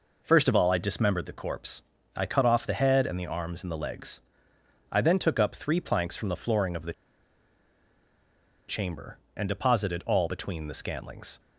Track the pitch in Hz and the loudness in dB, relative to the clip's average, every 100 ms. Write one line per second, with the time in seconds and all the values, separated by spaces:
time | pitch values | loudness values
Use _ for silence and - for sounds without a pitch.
0 | _ _ - 165 - 104 90 92 101 - | _ _ 4 4 6 6 6 4 0 2
1 | 107 90 85 - 90 69 - - _ _ | 2 2 -4 -8 -6 -6 -6 -10 _ _
2 | _ 95 95 - 123 117 - 92 135 135 | _ -6 -2 2 4 2 0 0 4 4
3 | 127 90 85 82 85 85 90 80 71 - | 2 -2 -4 -4 -4 -6 -4 -4 -4 -6
4 | - - _ _ _ _ _ _ _ 104 | -8 -8 _ _ _ _ _ _ _ 2
5 | 123 190 175 117 104 - - 170 - 98 | 2 2 2 2 0 0 -2 -2 0 0
6 | 87 - 101 87 - 107 92 85 80 - | 0 -4 -4 -2 0 0 0 -2 -6 -10
7 | _ _ _ _ _ _ _ _ _ _ | _ _ _ _ _ _ _ _ _ _
8 | _ _ _ _ _ _ - - 92 85 | _ _ _ _ _ _ -8 -4 -2 -4
9 | - - _ - 98 98 127 117 98 87 | -12 -18 _ -6 -4 0 2 2 2 -2
10 | - 101 85 92 - 82 76 71 - 73 | 0 2 2 -4 -4 -6 -6 -6 -6 -6
11 | 55 52 - - _ | -8 -10 -10 -10 _